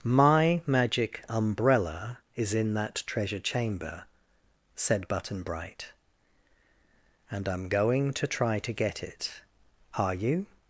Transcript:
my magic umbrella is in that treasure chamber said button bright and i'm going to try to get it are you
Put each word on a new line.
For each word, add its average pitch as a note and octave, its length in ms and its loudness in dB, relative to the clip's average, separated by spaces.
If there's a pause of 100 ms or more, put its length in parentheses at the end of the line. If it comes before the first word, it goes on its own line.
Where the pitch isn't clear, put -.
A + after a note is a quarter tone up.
my D#3 600 6
magic B2 640 2
umbrella G#2+ 920 0 (140)
is G#2+ 200 -2
in A2 180 0
that G#2+ 320 -4
treasure G2+ 340 -4
chamber F#2 640 -4 (720)
said G2+ 320 0
button F#2+ 340 -4
bright E2+ 480 -10 (1400)
and G2+ 160 -4
i'm F#2 220 -4
going B2 420 2
to C#3+ 160 -4
try A2+ 320 0
to A#2 140 -6
get G#2+ 280 -4
it - 380 -10 (540)
are F#2+ 200 0
you C3+ 340 -2 (220)